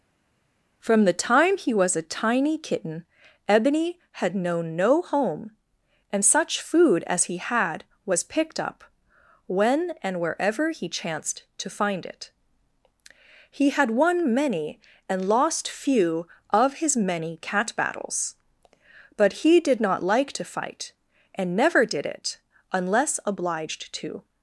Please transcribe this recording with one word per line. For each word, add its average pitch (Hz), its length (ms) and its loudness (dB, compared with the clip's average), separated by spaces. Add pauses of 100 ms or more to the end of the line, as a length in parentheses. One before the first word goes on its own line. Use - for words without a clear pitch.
(800)
From 220 240 4
the 180 80 4
time 311 440 4
he 262 180 -2
was 185 200 2
a 165 60 -2
tiny 262 560 -2
kitten 170 480 -6 (420)
Ebony 285 520 2 (140)
had 185 220 -4
known 170 400 -4
no 226 260 2
home, 214 500 -4 (600)
and 202 120 -2
such - 380 2
food 302 440 4
as 180 200 -2
he 175 120 -8
had 190 460 -4 (220)
was 180 260 -2
picked 311 280 -2
up - 240 -8 (600)
when 254 560 0
and 185 180 -6
wherever 214 520 -2
he 240 200 -6
chanced - 560 -8 (120)
to - 140 -10
find 202 340 -4
it. - 260 -16 (1200)
He 277 200 2
had 269 200 0
won 311 440 2
many 220 440 -2 (300)
and 190 180 -2
lost 262 420 2
few 170 580 0 (240)
of 254 240 4
his 302 220 -2
many 170 420 -2
cat 214 360 -2
battles, - 640 -6 (800)
but - 280 2
he 330 140 8
did 277 220 2
not 190 220 0
like 240 300 0
to 175 120 -8
fight - 480 -10 (420)
and 180 220 -2
never 294 300 4
did - 200 -6
it - 320 -10 (340)
unless 190 520 0
obliged 175 680 -6
to. - 280 -10 (200)